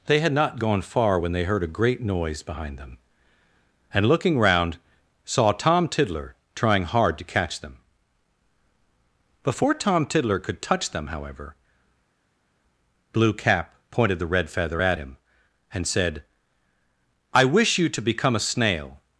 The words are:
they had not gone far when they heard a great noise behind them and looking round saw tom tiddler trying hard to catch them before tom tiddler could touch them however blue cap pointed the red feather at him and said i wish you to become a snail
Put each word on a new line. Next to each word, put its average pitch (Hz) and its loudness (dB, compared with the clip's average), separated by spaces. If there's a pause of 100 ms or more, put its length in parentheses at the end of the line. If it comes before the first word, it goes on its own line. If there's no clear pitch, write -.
they 151 4
had 156 0
not 139 0
gone 110 0
far 104 2
when 85 -2
they 87 -2
heard 95 -2
a 80 -6
great 120 0
noise 85 -4
behind 76 -10
them 64 -18 (920)
and 104 4
looking 165 2
round 90 4 (460)
saw 107 2
tom 170 2
tiddler 78 -4 (180)
trying 101 2
hard 90 0
to 90 -14
catch - -4
them 73 -16 (1700)
before 262 0
tom 180 0
tiddler 117 0
could 90 -8
touch - -2
them 78 -8
however 71 -12 (1600)
blue 113 2
cap 101 0 (160)
pointed 98 2
the 87 -4
red 87 0
feather 82 -4
at 90 0
him 69 -14 (560)
and 90 -4
said 85 -2 (1120)
i 131 6
wish 190 2
you 165 2
to - -6
become 117 0
a 107 0
snail 80 -2 (180)